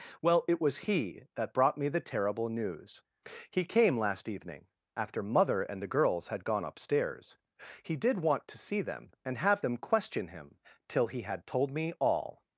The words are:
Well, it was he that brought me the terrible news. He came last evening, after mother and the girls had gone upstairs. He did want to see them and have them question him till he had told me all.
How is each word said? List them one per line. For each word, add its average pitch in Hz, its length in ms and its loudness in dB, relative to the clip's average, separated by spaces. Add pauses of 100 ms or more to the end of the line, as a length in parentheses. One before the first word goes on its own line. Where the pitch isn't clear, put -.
(200)
Well, 170 260 6
it 170 120 4
was 143 200 2
he 123 440 -2 (120)
that 113 180 -4
brought 131 240 4
me 143 120 0
the 151 100 0
terrible 110 500 0
news. 104 540 -4 (480)
He 185 140 0
came 196 320 4
last 101 300 -2
evening, 80 400 -10 (300)
after 110 240 -4
mother 117 400 2
and 98 200 -4
the 98 60 -6
girls 98 420 0
had 101 140 -6
gone 104 220 -2
upstairs. 78 720 -4 (460)
He 165 120 -2
did 214 240 0
want 151 280 0
to - 100 -12
see 202 240 -2
them 73 300 -6 (120)
and 127 140 -4
have 196 240 2
them 120 180 -2
question 117 520 0
him 73 300 -16 (280)
till 123 200 2
he 117 160 -6
had 95 220 -6
told 135 260 0
me 160 280 -2
all. 101 440 0 (160)